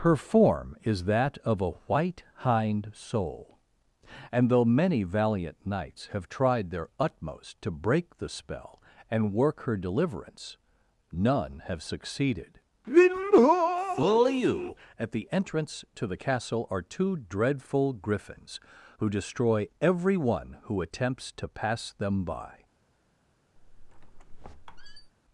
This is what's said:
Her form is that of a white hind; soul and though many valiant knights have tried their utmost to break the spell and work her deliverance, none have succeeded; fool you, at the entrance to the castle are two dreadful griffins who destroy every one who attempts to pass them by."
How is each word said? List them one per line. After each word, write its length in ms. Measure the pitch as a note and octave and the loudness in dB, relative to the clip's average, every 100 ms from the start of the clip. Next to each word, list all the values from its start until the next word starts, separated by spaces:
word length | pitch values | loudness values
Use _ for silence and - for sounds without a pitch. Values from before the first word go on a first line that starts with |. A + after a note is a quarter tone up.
Her 140 | E3+ | 4
form 600 | D#3 - A3 F3+ C#2+ C2 - | 4 4 6 6 4 -4 -4
is 220 | A#2 G2 | -2 0
that 340 | F2 G#2+ C#3 - | 2 2 2 -2
of 160 | - G2+ | -2 0
a 160 | F#2 - | 0 -4
white 380 | - G#2 F3+ - - - | -2 0 0 -6 -20 -4
hind; 520 | B2+ A2+ A2 G#2 G#2+ | 2 2 2 -2 -4
soul 640 | - - A2+ E2 A#1+ - _ _ _ _ _ - - - | -14 -4 -2 -2 -6 -16 _ _ _ _ _ -20 -18 -2
and 160 | B2 B2 | 2 6
though 160 | B2 | 6
many 400 | A#2 B2 F#3 C#3 | 6 6 4 2
valiant 540 | F#2 G#2 A2 G#2 E2 - G2 | 0 2 2 0 -4 -8 -6
knights 400 | G2 D2+ - - | -6 -6 -14 -8
have 160 | G#2 F2 | -8 -8
tried 400 | - C3 B2 F2+ | 0 0 0 -2
their 180 | F2 D#2+ - | -6 -8 -4
utmost 600 | D#3+ _ D#2 C2+ - - | -4 _ -12 -12 -18 -10
to 60 | A2 | -8
break 460 | D#2 F2+ D#3 F3 _ | -4 0 0 -2 _
the 140 | F#2+ | -10
spell 520 | - - D2 - - _ - - | -10 -12 -14 -14 -20 _ -20 -4
and 240 | A2 G#2+ | -2 0
work 300 | G2+ D3 - | 2 0 0
her 120 | - G#2+ | -4 -4
deliverance, 800 | F2+ G2+ F3 F2 - - - - _ _ _ _ _ | -2 -2 -2 -4 -12 -18 -20 -20 _ _ _ _ _
none 520 | E2 A2 C#3 C#2 C#2 - | 0 2 2 -2 -10 -8
have 180 | E2+ | -8
succeeded; 760 | - E2+ - - C#3 G2 - - _ _ - | -8 -10 -10 -2 -2 -2 -8 -20 _ _ 2
fool 1400 | D#4 F#4 F#4 G4 G4 B3+ F4 E4+ F4+ G4 F4+ D#3+ A3+ B3+ | 6 6 2 4 8 8 6 2 0 -4 0 2 4 4
you, 440 | C4+ F#3+ G#2 A#2 - - - | 2 0 -2 -6 -12 -20 -10
at 140 | A#2 | -6
the 160 | A2+ - | -6 -2
entrance 500 | F3+ F#3+ D#3 D3+ - - - | -4 -2 -6 -6 -12 -18 -8
to 120 | G#2 | -6
the 80 | |
castle 540 | F#2 - B2+ - A2+ - | -4 -2 -4 -2 -6 -4
are 140 | F#2+ | -6
two 320 | E2+ - F#3+ F3+ | -6 -4 -2 -2
dreadful 800 | G#2 G2 A#2+ C#3+ - C#3 C#3 | -6 0 0 0 -2 0 0
griffins 680 | A#2 G#2 G#2 - - - - - - - _ | -2 -2 -4 -4 -20 -18 -20 -20 -20 -20 _
who 100 | G#2+ | 0
destroy 580 | G2+ - - A#2+ A2 G#2 _ | 0 -4 0 2 2 0 _
every 380 | D#3+ F3+ F#3 G3 | 2 2 2 2
one 400 | B2+ F2+ B1+ C2+ | 2 0 -4 -18
who 180 | - G2+ | -4 -4
attempts 500 | E2 - B2+ C3+ - | -4 -2 -4 -4 -10
to 160 | - G2 | -10 -12
pass 460 | - G#2+ A#2 - | -6 -4 -4 -6
them 320 | - G2+ G2 E2 | -6 -2 -2 -2
by." 340 | A#1+ - - _ _ _ _ _ _ _ _ _ - - - - - - - - - - - - - C6+ C6+ C6+ _ _ | -6 -10 -18 _ _ _ _ _ _ _ _ _ -20 -20 -18 -18 -16 -18 -18 -14 -14 -14 -14 -16 -14 -14 -16 -20 _ _